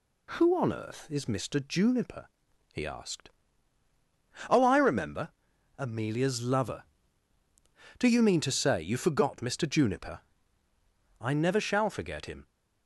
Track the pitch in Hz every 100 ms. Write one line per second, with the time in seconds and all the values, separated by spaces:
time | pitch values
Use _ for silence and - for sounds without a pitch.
0 | _ _ - - 339 359 175 64 - -
1 | - 147 135 101 - 147 139 170 220 254
2 | 180 - - _ _ _ _ - 76 62
3 | - - - _ _ _ _ _ _ _
4 | _ _ _ - - 233 254 269 262 117
5 | 76 73 156 _ _ _ _ - 131 110
6 | 110 113 135 120 120 131 123 80 _ _
7 | _ _ _ _ _ _ _ _ - -
8 | 247 240 220 170 135 - 143 101 82 123
9 | 185 135 139 90 113 - 156 160 123 82
10 | - - _ _ _ _ _ _ _ _
11 | _ _ 113 147 170 208 - 208 214 -
12 | 87 78 - 71 - _ _ _